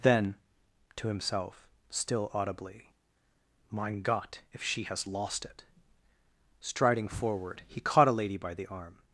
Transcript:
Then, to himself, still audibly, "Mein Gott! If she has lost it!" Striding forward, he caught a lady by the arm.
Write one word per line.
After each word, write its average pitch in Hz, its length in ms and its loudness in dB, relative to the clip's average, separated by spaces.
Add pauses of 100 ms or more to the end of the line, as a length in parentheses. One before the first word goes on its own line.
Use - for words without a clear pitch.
Then, 110 340 6 (600)
to - 140 -4
himself, 98 580 -4 (240)
still 107 420 -2
audibly, 98 600 -6 (760)
"Mein 104 340 -4
Gott! 107 400 -2 (100)
If - 100 -14
she - 220 -4
has - 260 -6
lost 98 380 -4
it!" - 180 -18 (960)
Striding 120 480 2
forward, 95 580 -4
he - 140 -10
caught 143 300 8
a 113 100 2
lady 98 180 -2
by 90 180 -8
the 95 120 -8
arm. 92 320 -12 (140)